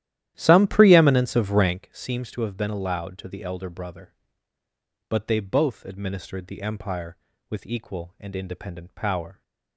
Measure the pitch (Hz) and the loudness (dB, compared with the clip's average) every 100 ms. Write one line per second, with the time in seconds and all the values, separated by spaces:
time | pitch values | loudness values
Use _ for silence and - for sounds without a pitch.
0 | _ _ _ - - 180 202 - 208 170 | _ _ _ -2 6 6 6 6 8 10
1 | 151 131 127 120 98 101 92 90 - - | 8 4 2 0 2 4 4 0 -10 -14
2 | - 123 127 - 110 98 104 104 95 87 | -8 -8 -8 -6 -6 -4 -6 -4 -4 -4
3 | 85 92 92 95 90 92 92 87 90 90 | -6 -12 -12 -10 -8 -8 -8 -10 -12 -12
4 | 92 _ _ _ _ _ _ _ _ _ | -20 _ _ _ _ _ _ _ _ _
5 | _ 110 - 110 98 131 151 - 98 98 | _ -4 0 -2 0 0 0 -4 -14 -8
6 | 101 95 - 95 92 98 104 110 104 90 | -6 -6 -8 -10 -10 -8 -8 -8 -6 -6
7 | 85 - _ _ _ 104 - 117 - 90 | -8 -14 _ _ _ -10 -6 -8 -6 -10
8 | 87 _ 101 92 95 - - 87 87 - | -10 _ -10 -8 -8 -10 -10 -12 -14 -6
9 | 107 92 82 - _ _ _ | -4 -4 -6 -16 _ _ _